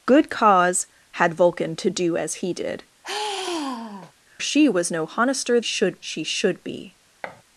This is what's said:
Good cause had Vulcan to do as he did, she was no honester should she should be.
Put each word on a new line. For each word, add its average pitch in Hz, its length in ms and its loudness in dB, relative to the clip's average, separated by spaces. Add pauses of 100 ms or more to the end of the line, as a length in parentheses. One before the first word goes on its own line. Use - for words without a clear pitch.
Good 302 240 6
cause 180 580 4 (260)
had 175 200 2
Vulcan 165 440 2
to - 120 -2
do 175 280 -2
as 160 180 -6
he 180 180 -6
did, - 320 -8 (1500)
she 294 280 4
was 180 240 2
no 160 140 -2
honester 240 560 0
should - 400 -2
she - 240 -10
should - 400 -2
be. - 320 -12 (600)